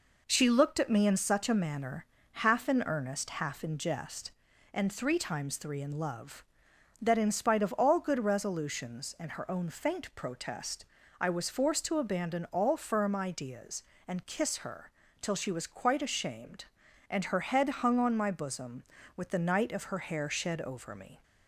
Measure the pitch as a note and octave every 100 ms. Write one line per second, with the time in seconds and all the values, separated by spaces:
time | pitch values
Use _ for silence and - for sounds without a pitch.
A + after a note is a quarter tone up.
0 | _ _ - - B3+ A#3+ D4+ - C4+ G#3+
1 | G#3 F#3+ - G3+ - G#3+ E3 D3 C3+ E3
2 | - _ _ - A3 A#3+ - B3+ - D#3
3 | B2+ C#3+ - - D#3 - D#3+ D3+ E3+ C#3
4 | - - - _ _ _ _ - G3 -
5 | B3+ E4+ - D3+ C#3+ - D3+ C#3+ C#3+ D3
6 | D#3+ A2+ C3 - - _ _ _ _ _
7 | A3 A3+ G#3+ G#3 - A3 G3+ - B3+ E4+
8 | - C4+ G#3 G3+ G#3 E3+ D3 - A#2+ A#2
9 | - - E3 - - F3+ E3+ - - F4+
10 | - - B2+ B2 - G#2 - - - _
11 | - _ F3+ F3 - - C#4 D#4 - D#4
12 | A#3+ F3+ F3 E3+ - E3+ A3 D#4 - A3
13 | G3+ G3+ F#3+ E3 C3+ A#2 - - _ -
14 | - F3+ - - D4+ - - - - _
15 | _ _ - F#3+ - E3 - - B3 C#4
16 | C#4+ - D#3 A2+ B2+ E3+ - _ - -
17 | _ G3 F3+ F#3 - C4 C4+ - B3 B3
18 | A#3+ A3+ G#3 F3 C#3+ - B2+ A#2+ - -
19 | - - F3+ F3+ E3+ F#3+ A#3+ F#3+ - F#3
20 | - D#3 D3 - F3 E3 - B2+ - G#2
21 | F#2+ - _ _